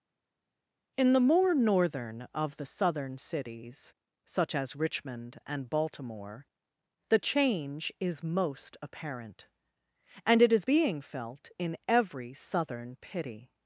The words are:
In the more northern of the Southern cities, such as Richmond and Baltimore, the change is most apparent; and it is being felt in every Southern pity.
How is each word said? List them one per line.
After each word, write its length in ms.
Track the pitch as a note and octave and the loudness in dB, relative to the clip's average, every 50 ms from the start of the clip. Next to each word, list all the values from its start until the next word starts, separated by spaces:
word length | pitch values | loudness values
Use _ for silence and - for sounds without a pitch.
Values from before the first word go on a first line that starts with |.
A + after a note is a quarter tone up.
| _ _ _ _ _ _ _ _ _ _ _ _ _ _ _ _ _ _ _ | _ _ _ _ _ _ _ _ _ _ _ _ _ _ _ _ _ _ _
In 160 | - C4 B3+ | 2 4 6
the 80 | B3+ C4 | 6 6
more 340 | B3 B3+ D#4+ F4+ F#4+ F#4 F4 | 6 6 6 6 6 4 4
northern 720 | C#4+ A#3 A3 G3+ F#3 F3 E3 - C3 A#2+ A2+ A2 A#2 B2+ - | 4 4 4 4 4 4 2 0 -4 -8 -8 -10 -12 -12 -8
of 240 | - D3+ D#3 D3 D3 | -4 -4 -4 -4 -4
the 100 | - C#3+ | -8 -12
Southern 520 | - - - G3+ F3+ D#3 D3+ C3+ C3 C3 C3 | -12 -4 0 0 0 0 0 -6 -6 -8 -12
cities, 760 | - - - D3 C3 A#2+ A#2 A#2 A2+ A#2+ B2+ _ - - _ _ _ _ _ _ _ | -10 -6 -6 -6 -6 -6 -10 -12 -12 -14 -16 _ -20 -20 _ _ _ _ _ _ _
such 300 | _ - - D#3 - - | _ -2 -2 -2 0 -2
as 220 | C#3+ C3+ B2+ - | -4 -4 -4 -2
Richmond 640 | C#3 D#3 D#3+ - - _ C3+ B2 A#2 A#2+ A#2+ - - _ | -2 -2 -2 -2 -6 _ -8 -10 -10 -10 -12 -14 -16 _
and 240 | - D3 C#3+ C3 A#2+ | -8 -6 -6 -6 -2
Baltimore, 760 | D#3 D3+ D#3 D#3 - - C3+ A#2+ A2 G#2 G2+ G2+ G#2 B2 - _ _ _ _ _ _ _ _ _ _ _ _ _ | -2 -2 -2 -2 -4 -8 -10 -10 -8 -10 -10 -12 -12 -14 -16 _ _ _ _ _ _ _ _ _ _ _ _ _
the 100 | A3+ G#3 | 0 2
change 720 | - - - D4 C#4 C4 A3 E3 C#3+ C#3 C#3+ D3+ - - - _ | 2 0 0 2 2 2 0 -2 -4 -6 -8 -8 -8 -10 -6 _
is 240 | F#3+ F3+ E3 - | -4 -4 -4 -4
most 540 | - D#3+ E3 F#3+ F#3 D3+ C#3 - - - - - | -6 -2 -2 0 0 -2 -4 -8 -14 -18 -14 -14
apparent; 680 | - - - - - D3+ C3+ A#2+ A2+ A2 G2 - - _ _ _ _ _ _ _ _ _ _ _ _ _ - - _ | -14 -14 -12 -10 -8 -8 -8 -8 -10 -12 -16 -20 -20 _ _ _ _ _ _ _ _ _ _ _ _ _ -20 -4 _
and 160 | - A#3 A3+ | 4 6 8
it 120 | A#3+ A3+ | 8 6
is 120 | A3+ G#3+ | 6 2
being 380 | - - C#4 D#4 E4+ B3 E3 C#3+ | 4 4 4 4 4 2 0 -4
felt 500 | C#3 - - C3+ A#2 A2+ C3 - - - _ | -6 -8 -8 -8 -8 -8 -10 -14 -18 -20 _
in 200 | - F3 E3 E3 - _ | -6 -4 -4 -4 -6 _
every 460 | - A3+ A#3+ A3 F3+ - C3+ A#2+ A#2+ C3+ | 2 2 2 2 2 -6 -10 -10 -10 -12
Southern 600 | - - - - F3+ D#3+ - B2+ A#2+ A#2+ B2 B2+ | -16 -10 -2 -2 -2 -2 -2 -6 -8 -8 -10 -12
pity. 560 | _ - - - F#3 D#3+ C3 A2 G#2+ B2 _ _ _ _ | _ -18 -10 -8 -8 -8 -8 -10 -12 -18 _ _ _ _